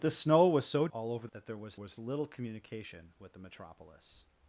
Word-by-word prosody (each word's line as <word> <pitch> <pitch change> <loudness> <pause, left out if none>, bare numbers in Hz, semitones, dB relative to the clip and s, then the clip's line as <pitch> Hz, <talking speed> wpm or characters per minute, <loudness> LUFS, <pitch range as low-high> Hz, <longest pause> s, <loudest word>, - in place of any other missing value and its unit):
The 160 - +1
snow 155 +2 +5
was 145 -8 +2
so 150 +1 +1
all 115 0 -7
over 120 0 -7
that 105 - -18
there 115 -1 -11
was 105 -1 -15
was 100 +2 -16
little 135 +6 -5
communication 110 - -13
with 95 -2 -22
the - - -23
metropolis. 95 -1 -19
115 Hz, 200 wpm, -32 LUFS, 105-145 Hz, -, snow